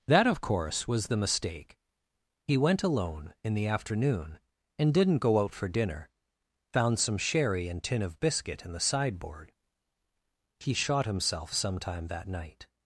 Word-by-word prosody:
That, - - +8
of - - +2
course, - - -1
was 115 -4 0
the 120 - 0
mistake. 100 -2 -1 0.7
He 140 - +2
went 160 +9 +3
alone, 85 - -2
in 110 - -2
the 105 0 -1
afternoon, 105 - -1 0.4
and 150 0 +4
didn't 185 -4 +5
go 110 -4 +4
out 100 -1 -1
for 100 - -5
dinner 90 -7 -3 0.6
found 115 -3 +2
some 110 -4 +2
sherry 95 - +1
and 85 0 -8
tin 125 -3 -1
of 85 -5 -6
biscuit - - -1
in 90 - -12
the 85 - -9
sideboard. 130 -2 -1 1.1
He 135 - -2
shot 140 +2 +1
himself 95 -5 -1
sometime 90 -3 -2
that 85 +3 -8
night. 85 -5 -10
105 Hz, 160 wpm, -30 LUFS, 90-130 Hz, 1.1 s, That